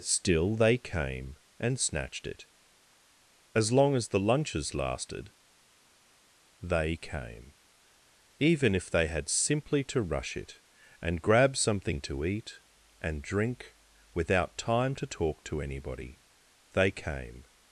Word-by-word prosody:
Still, 90 +7 +3
they 115 +1 +6
came, 65 - -6 0.2
and 120 +3 -1
snatched - - -1
it. - - -11 1.1
As 110 0 +3
long 140 +2 +6
as 120 -4 0
the 100 - +2
lunches 110 - +1
lasted, 65 -3 -5 1.3
they 85 -2 0
came. 70 -3 -12 0.8
Even 140 -7 +5
if 90 -2 -1
they 80 -1 +3
had 75 -3 -5
simply 150 -1 +3
to 130 - -1
rush 85 -9 -4
it - - -12 0.4
and 85 0 -3
grab 130 +7 +6
something 95 - +1
to 70 +2 -5
eat 100 +6 -5 0.4
and 75 -2 -4
drink 105 - -3 0.4
without - - +1
time 125 +4 +1
to 145 - -7
talk 80 - -3
to 75 - -5
anybody, 65 -2 -9 0.5
they 95 0 +4
came. 65 -7 -9
95 Hz, 125 wpm, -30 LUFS, 75-120 Hz, 1.3 s, they